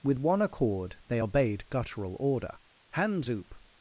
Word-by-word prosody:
With 140 -2 +3
one 175 +9 +4
accord 100 - 0
they 120 -1 +1
obeyed 110 -2 +2
guttural 105 -7 -3
order, 135 -4 -1 0.3
"Hands 185 - +2
oop!" 105 -7 -5
125 Hz, 140 wpm, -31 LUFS, 105-140 Hz, 0.3 s, one